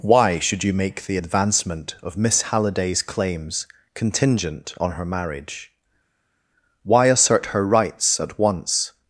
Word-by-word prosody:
"Why 115 Hz, -8 st, +5 dB
should 95 Hz, +5 st, -1 dB
you 100 Hz, -1 st, 0 dB
make 95 Hz, 0 st, -4 dB
the 95 Hz, -, -4 dB
advancement 95 Hz, -2 st, -1 dB
of -, -, -11 dB
Miss 110 Hz, +2 st, +3 dB
Halliday's 95 Hz, -4 st, -1 dB
claims 85 Hz, -2 st, -5 dB, 0.3 s
contingent 110 Hz, -, -1 dB
on 90 Hz, +1 st, -2 dB
her 90 Hz, +1 st, -9 dB
marriage? 85 Hz, -5 st, -8 dB, 1.1 s
Why 120 Hz, +5 st, +5 dB
assert 130 Hz, 0 st, +5 dB
her 100 Hz, -2 st, -1 dB
rights 110 Hz, +2 st, +2 dB
at -, -, -8 dB
once?" 105 Hz, -5 st, 0 dB
95 Hz, 130 wpm, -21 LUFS, 90-110 Hz, 1.1 s, Why